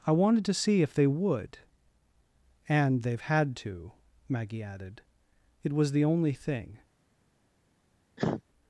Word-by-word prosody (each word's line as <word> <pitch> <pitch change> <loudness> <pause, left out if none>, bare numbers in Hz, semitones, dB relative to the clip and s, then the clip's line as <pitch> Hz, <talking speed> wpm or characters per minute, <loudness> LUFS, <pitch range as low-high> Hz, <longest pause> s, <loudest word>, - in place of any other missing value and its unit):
"I 155 - +2
wanted 205 +5 +4
to 200 - +1
see 200 0 +3
if 145 -4 0
they 145 - +5
WOULD. 155 +9 -1 1.1
And 140 -5 +3
they've 120 -2 -3
had 155 -2 +1
to," 95 -7 -11 0.4
Maggie 115 -4 -5
added. 100 +1 -14 0.6
"It - - -3
was 150 -1 +2
the 145 +1 +3
only 160 -1 +2
thing." 115 -7 -7
145 Hz, 125 wpm, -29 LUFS, 115-155 Hz, 1.1 s, they